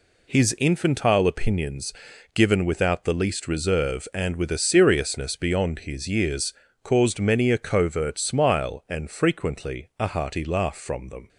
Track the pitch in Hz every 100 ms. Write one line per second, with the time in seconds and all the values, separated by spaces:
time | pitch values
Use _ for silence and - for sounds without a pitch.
0 | _ _ _ 135 113 - 151 175 165 135
1 | 120 104 92 - - 95 73 69 - -
2 | - - _ - 107 98 87 82 92 87
3 | - 85 98 - - 80 87 90 69 65
4 | - 95 92 85 87 78 - 170 175 78
5 | 67 - 69 - 87 90 90 78 - 67
6 | 76 107 87 69 - _ _ _ - 123
7 | 123 104 101 113 123 117 - 101 85 82
8 | 76 - - 131 147 82 64 - _ 82
9 | 76 - 165 - 85 69 71 64 - -
10 | 104 87 69 82 76 90 87 - - 64
11 | 65 65 64